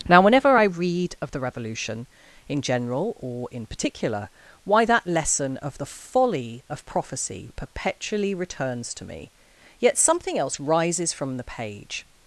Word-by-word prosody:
Now, 175 0 +11
whenever 260 +6 +8
I 220 - +8
read 180 -2 -1
of - - -6
the 145 - -6
Revolution, 115 -2 -6 0.4
in 145 0 -3
general 125 - -2
or 125 -1 -8
in 120 -3 -10
particular, 105 -1 -4 0.4
why 215 +3 +5
that 235 -3 +4
lesson 150 -5 +1
of 145 -2 -10
the 140 - -7
folly 135 - -1
of - - -10
prophecy - - -5
perpetually 200 -2 -4
returns 130 - -5
to - - -12
me, - - -15 0.5
yet - - +4
something 345 +3 +4
else 135 - -2
rises 165 +3 +1
from 135 -3 -6
the 125 - -8
page. 105 -4 -9
145 Hz, 150 wpm, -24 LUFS, 125-195 Hz, 0.5 s, Now